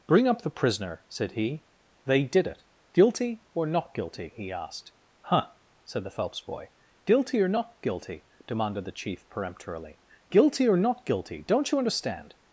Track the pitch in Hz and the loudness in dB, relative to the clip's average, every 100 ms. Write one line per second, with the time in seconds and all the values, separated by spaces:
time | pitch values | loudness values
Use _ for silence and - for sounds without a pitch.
0 | - 175 254 240 151 - 127 101 95 80 | 4 4 4 0 -4 0 0 0 -6 -8
1 | _ - 104 - 110 151 _ _ _ _ | _ -6 -4 -2 -4 -4 _ _ _ _
2 | 131 135 139 185 131 - _ _ _ - | 0 0 4 2 0 -8 _ _ _ 6
3 | 220 - 240 220 _ 165 156 165 - - | 6 4 -6 -6 _ -4 -2 -2 -4 -8
4 | 90 - 87 - 95 90 80 - - _ | -8 -8 -12 -10 -10 -8 -10 -14 -18 _
5 | _ _ - 175 - _ _ _ - 120 | _ _ 0 0 0 _ _ _ -10 -8
6 | 95 - 90 - - 71 - _ _ _ | -8 -6 -6 -6 -12 -12 -12 _ _ _
7 | - 247 254 240 185 220 226 _ - 90 | 2 2 2 0 2 0 -4 _ -6 -4
8 | - 80 _ _ - 113 107 101 95 - | -8 -14 _ _ -8 -4 -2 -4 -8 -10
9 | 117 92 _ - 92 87 - 82 78 - | -8 -10 _ -8 -8 -10 -10 -10 -12 -20
10 | _ - _ 190 294 - 254 180 226 247 | _ -20 _ 4 6 4 2 4 2 -2
11 | - 101 - 80 76 240 294 285 240 - | -2 -4 -4 -12 0 0 2 0 0 -4
12 | 127 82 78 - _ | -6 -8 -14 -20 _